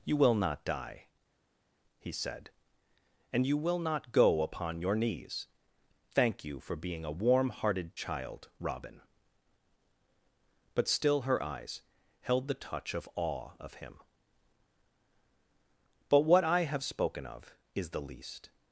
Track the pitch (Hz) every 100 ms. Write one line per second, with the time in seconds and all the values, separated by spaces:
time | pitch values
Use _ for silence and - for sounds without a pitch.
0 | - 147 131 110 90 73 - 71 58 53
1 | - _ _ _ _ _ _ _ _ _
2 | - - - 58 - _ _ _ _ _
3 | _ _ _ 123 131 147 160 175 165 151
4 | - 123 110 80 80 - 85 82 90 110
5 | 117 85 - - - _ _ _ _ _
6 | _ - 123 107 73 69 - 82 87 82
7 | 80 80 113 127 131 107 107 92 82 -
8 | - 76 64 55 - _ 80 65 58 53
9 | _ _ _ _ _ _ _ _ _ _
10 | _ _ _ _ _ _ _ - 117 -
11 | 147 147 127 127 76 65 58 - _ _
12 | _ _ - 127 135 131 - 76 - 85
13 | - - 82 69 55 - - - 62 -
14 | - _ _ _ _ _ _ _ _ _
15 | _ _ _ _ _ _ _ _ _ _
16 | _ 143 156 180 165 175 156 143 - -
17 | 82 80 65 58 - - _ - 85 78
18 | 71 62 - - - _ _